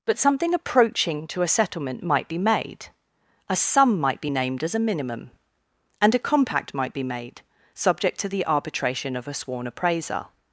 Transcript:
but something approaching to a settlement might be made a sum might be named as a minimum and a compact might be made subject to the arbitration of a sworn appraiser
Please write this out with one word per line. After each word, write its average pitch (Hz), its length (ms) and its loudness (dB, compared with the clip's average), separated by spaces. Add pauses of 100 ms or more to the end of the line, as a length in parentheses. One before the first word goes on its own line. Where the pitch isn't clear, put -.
but - 120 0
something 285 360 2
approaching 165 720 2
to - 140 -4
a 175 60 2
settlement 151 560 0
might 147 240 2
be 160 100 -6
made 190 500 -2 (640)
a 185 60 0
sum 254 440 2
might 135 220 -2
be - 80 -4
named 131 360 0
as 175 120 -2
a 226 40 0
minimum 147 520 -2 (720)
and 214 140 8
a 247 40 2
compact 254 540 0
might 131 200 -4
be 139 100 -4
made 123 380 -8 (340)
subject - 460 0
to 196 80 -6
the 190 180 -2
arbitration 135 680 -2
of 123 100 -8
a 143 60 -8
sworn 123 340 -6
appraiser 165 600 -4 (260)